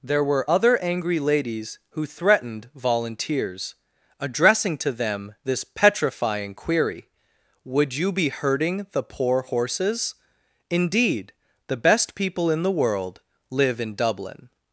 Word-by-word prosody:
There 145 0 +1
were 145 +1 0
other 230 +9 +5
angry 175 -1 -1
ladies 130 -7 -2
who 155 -2 -4
threatened 125 - +1
Volunteers, 115 -4 -2 0.5
addressing 165 - +4
to - - -1
them 105 -3 -4
this 130 -2 -2
petrifying 110 - +2
query: 165 +8 -2 0.6
"Would 135 0 0
you 190 +5 0
be 175 -6 +1
hurting 155 +9 -1
the - - -1
poor 130 0 -1
horses?" 130 - -1 0.6
Indeed, 175 - +1 0.3
the 135 - -3
best 215 - +4
people 185 -3 -1
in 160 +1 +1
the 190 - +2
world 100 - -1 0.3
live 130 -3 +1
in 110 -3 -6
Dublin. 110 +2 -4
140 Hz, 125 wpm, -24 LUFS, 120-175 Hz, 0.6 s, other